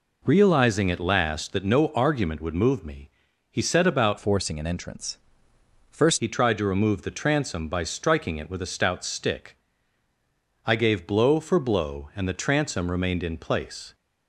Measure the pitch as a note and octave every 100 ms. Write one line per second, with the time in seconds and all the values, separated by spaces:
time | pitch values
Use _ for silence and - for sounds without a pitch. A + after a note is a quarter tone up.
0 | _ _ - F3 G3+ D#3 B2 G#2 F#2+ F2
1 | F2 G2 D#2 D#2 - G2 F#2+ B2+ D#3 A#2
2 | C3+ C#3 E2+ D2+ D#2+ E2 A#2+ C3+ D#2 C#2
3 | C#2+ _ _ _ _ - - E3 F3+ C#3
4 | A2 G2+ G#2+ G2+ - D2+ D#2 F2 - -
5 | - - _ _ _ _ _ _ _ -
6 | D#3+ - A2 - A#2+ G#2 G2+ F#2 G#2+ F#2+
7 | - - D3 D3+ C3 F2 D#2 F2+ E2+ -
8 | D#3+ D#3+ - D#2 D#2 F#2 F2+ - F#2+ F2+
9 | - - A#2+ - - _ _ _ _ _
10 | _ _ _ _ _ _ - A2+ A2+ G#2
11 | - G#2 B2 D#3 - F3+ B2+ G2 D2 C#2+
12 | C#2+ G2+ F#2+ F2+ - C#3+ D3 - F2 F2+
13 | F#2 F2+ E2+ D#2+ - A2+ - - - _
14 | _ _